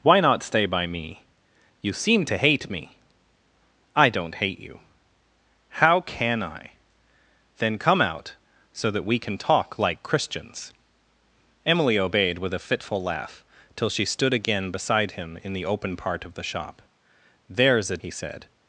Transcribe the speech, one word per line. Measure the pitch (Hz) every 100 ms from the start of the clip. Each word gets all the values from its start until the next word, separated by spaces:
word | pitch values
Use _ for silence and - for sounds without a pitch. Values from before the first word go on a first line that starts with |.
Why | 147 190
not | 156 113
stay | - 113
by | 101 90 87
me? | 87 78 - _ _ _ _ _ _
You | 101
seem | 95 - 226
to | 170 98
hate | 143 143 -
me.' | 90 67 _ _ _ _ _ _ _ _ _ _
'I | 147 139
don't | 101 82
hate | - 98 -
you. | - - _ _ _ _ _ _ _ _ _ -
How | 160 175
can | - - 117 117
I?' | 87 76 - _ _ _ _ _ _ _ _ _
'Then | 110 110
come | 156 185
out, | 165 80 - - _ _ _
so | - 113
that | 101
we | 87 120
can | 120 95
talk | - 147 - -
like | 98 82
Christians.' | - 151 - - - - - _ _ _ _ _ _ _ _ _ 156
Emily | 170 139 107
obeyed | 95 104 92 87
with | 92
a | 87 -
fitful | 127 - 101
laugh, | 90 78 - - _ - _
till | - 110
she | -
stood | 101 - 135
again | 123 104 104 95
beside | 92 - 110 104
him | - 82 82
in | 98
the | 95
open | 85 104 98
part | 90 95 85
of | 87
the | 85 -
shop. | 92 71 - _ _ _ _ _ _ _
'There's | 95 131 120 98
a,' | 87
he | 87
said. | - 76 - - _